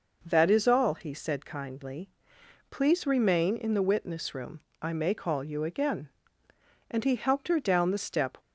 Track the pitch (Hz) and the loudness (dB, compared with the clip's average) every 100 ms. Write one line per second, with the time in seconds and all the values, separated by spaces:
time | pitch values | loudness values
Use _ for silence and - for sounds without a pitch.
0 | _ _ 165 165 170 214 240 247 269 160 | _ _ 0 4 6 4 4 4 2 -2
1 | 156 135 - 143 - 151 135 135 135 139 | -8 -8 -4 -4 -4 -8 -8 -10 -10 -10
2 | 196 _ _ - - _ _ - 277 339 | -12 _ _ -20 -20 _ _ 0 2 2
3 | 277 269 214 175 170 233 220 208 185 208 | 2 2 4 4 2 0 0 0 2 0
4 | - 165 - 135 127 151 _ _ 160 160 | -2 -8 -6 -8 -8 -12 _ _ -4 -2
5 | 156 220 180 143 147 147 156 175 285 180 | -2 -2 -2 -2 -2 -4 -4 -2 -2 -2
6 | 143 _ _ _ _ _ _ _ _ 226 | -8 _ _ _ _ _ _ _ _ -2
7 | 269 247 - 277 - 339 - 180 175 196 | 0 0 0 -2 0 -2 2 2 2 -2
8 | - - 131 - _ | -4 -2 -2 -6 _